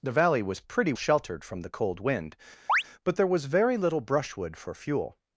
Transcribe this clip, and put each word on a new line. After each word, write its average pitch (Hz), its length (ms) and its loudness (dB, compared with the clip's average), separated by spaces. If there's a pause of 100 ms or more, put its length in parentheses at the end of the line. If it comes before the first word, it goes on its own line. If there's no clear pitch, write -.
The 131 80 -4
valley 151 300 4
was 95 200 -4
pretty 190 320 0
sheltered 117 520 0
from 95 160 -8
the 87 80 -10
cold 92 320 -2
wind, 101 340 -2 (680)
but 180 120 0
there 196 100 4
was 180 180 2
very 208 320 2
little 165 240 2
brushwood 107 560 -2
for - 180 -10
fuel. 135 440 -4 (180)